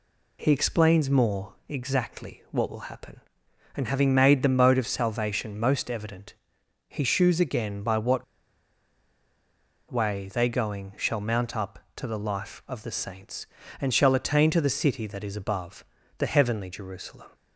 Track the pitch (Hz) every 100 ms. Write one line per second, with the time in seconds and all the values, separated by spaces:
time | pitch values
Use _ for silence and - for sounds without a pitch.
0 | _ _ _ _ - 147 - - 160 165
1 | 139 135 117 98 95 _ - 143 123 135
2 | 113 - 104 92 _ 135 113 110 - -
3 | - - _ _ _ _ _ - 120 131
4 | 139 131 135 139 135 127 127 131 117 -
5 | 117 107 107 101 110 104 117 139 - 117
6 | 104 98 101 _ _ _ _ _ _ -
7 | 135 - 180 165 156 131 110 101 107 110
8 | 113 127 - _ _ _ _ _ _ _
9 | _ _ _ _ _ _ _ _ _ 120
10 | 107 101 98 120 123 120 107 101 98 98
11 | - 107 104 117 117 117 101 - _ -
12 | 120 110 107 101 - - - 120 120 -
13 | - 95 98 - - _ - - 135 -
14 | 139 131 - 147 156 165 143 - 151 -
15 | 107 104 101 98 95 98 90 - - _
16 | _ _ 143 151 123 110 95 92 95 92
17 | - 117 - _ _